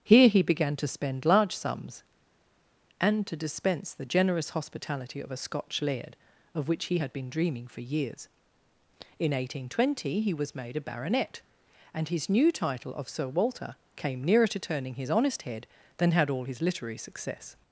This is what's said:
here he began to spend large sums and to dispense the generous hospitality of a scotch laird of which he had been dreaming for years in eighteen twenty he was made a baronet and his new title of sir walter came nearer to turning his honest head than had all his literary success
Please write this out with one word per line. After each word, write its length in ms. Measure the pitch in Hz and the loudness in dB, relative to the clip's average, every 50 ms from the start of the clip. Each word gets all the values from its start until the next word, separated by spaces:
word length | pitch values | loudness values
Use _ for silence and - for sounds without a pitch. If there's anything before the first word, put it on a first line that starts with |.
| _ | _
here 240 | - 208 247 262 | 10 10 12 12
he 140 | 233 196 196 | 10 8 6
began 340 | 175 - 160 - 156 143 147 | 4 4 2 2 2 0 0
to 100 | - - | -2 -4
spend 380 | 135 - - - 139 131 131 127 | -6 -4 -4 -4 -4 -4 0 4
large 300 | 156 185 214 208 180 - | 6 6 6 4 2 -4
sums 480 | - - 127 127 - 127 127 - - _ _ _ _ _ _ _ _ _ _ _ _ _ _ _ _ _ _ _ _ | -6 -4 -4 -4 -4 -8 -14 -16 -18 _ _ _ _ _ _ _ _ _ _ _ _ _ _ _ _ _ _ _ _
and 260 | - 208 214 220 196 | 0 0 0 0 -4
to 100 | - 180 | -6 -6
dispense 560 | 147 160 151 - - - 190 180 147 - - | -6 -6 -6 -8 -2 0 0 0 0 -6 -12
the 120 | - - 139 | -10 -10 -8
generous 460 | 123 - 180 185 190 180 170 147 - | 0 2 2 2 2 0 -2 -4 -4
hospitality 720 | - 160 147 - - 156 - - 147 135 127 120 - 139 | -6 -6 -6 -6 -10 -10 -6 -6 -6 -6 -6 -8 -10 -10
of 100 | 135 135 | -8 -8
a 60 | 131 | -10
scotch 460 | 123 - - - 147 - _ - - | -10 -8 -6 -6 -8 -6 _ -6 -4
laird 340 | 151 143 135 120 - - - _ _ _ _ _ _ _ _ | -2 -2 -2 -4 -6 -12 -16 _ _ _ _ _ _ _ _
of 140 | 170 139 143 | -4 0 0
which 180 | 170 - - | 0 -2 0
he 120 | - 185 | -2 0
had 160 | 175 156 127 | 0 0 -2
been 180 | - 143 131 127 | -4 -8 -8 -6
dreaming 380 | 131 156 170 175 139 117 120 123 | -2 0 0 0 -2 -4 -8 -10
for 120 | - - | -12 -12
years 480 | 123 120 143 156 139 113 - - - _ _ _ _ _ _ _ _ _ _ _ _ _ _ _ - - - _ | -8 -4 -2 -2 -2 -2 -6 -12 -16 _ _ _ _ _ _ _ _ _ _ _ _ _ _ _ -20 -20 -6 _
in 140 | 170 151 | 0 0
eighteen 360 | 143 131 131 127 - 139 127 123 | 0 0 -4 -4 -6 -10 -10 -4
twenty 520 | - - 247 285 285 - - 139 147 208 | 0 0 2 2 0 -2 -4 -2 -2 0
he 140 | 220 214 170 | 0 0 0
was 220 | 143 147 - - | 0 -2 -4 -4
made 200 | 131 123 120 127 | -10 -10 -6 -6
a 60 | 151 | -6
baronet 600 | 139 - 113 120 131 160 214 262 - - - - _ _ _ _ _ _ _ - - - - | -6 -6 -8 -6 -2 -2 0 -2 -2 -4 -8 -20 _ _ _ _ _ _ _ -20 -20 -10 -6
and 140 | 160 156 - | -6 -4 -2
his 200 | 170 160 - - | -2 -4 0 2
new 220 | 190 226 294 339 | 2 4 4 4
title 420 | - - 190 147 131 123 - 123 - | 2 2 -2 -2 -2 -4 -6 -8 -8
of 140 | - 131 - | -8 -8 -6
sir 200 | - - 139 131 | -6 -6 -6 -2
walter 480 | 139 165 208 254 - - - - - _ _ _ _ | 0 0 0 0 -2 -6 -10 -10 -12 _ _ _ _
came 260 | - - 139 131 127 | -6 -4 -4 -4 -2
nearer 260 | 127 160 202 240 233 202 | 2 4 4 4 4 4
to 120 | - 190 | 0 -6
turning 360 | - - 160 143 131 131 120 | -4 -4 -4 -4 -4 -6 -6
his 140 | 120 131 123 | -6 -2 0
honest 320 | 160 214 262 285 - - | 2 2 2 0 -2 -4
head 240 | - 131 113 110 117 _ _ _ - _ _ | -8 -8 -8 -8 -10 _ _ _ -20 _ _
than 160 | - 175 170 | 2 2 4
had 160 | 160 175 151 139 | 6 4 4 2
all 160 | 139 127 | 0 -4
his 180 | 123 131 127 117 | -4 -6 -4 -2
literary 380 | 160 175 175 - 127 117 110 | -2 -2 -2 -2 -6 -8 -8
success 580 | 110 - - - - - - - - - - - _ _ _ | -8 -12 -14 -14 -8 -8 -8 -8 -8 -12 -20 -20 _ _ _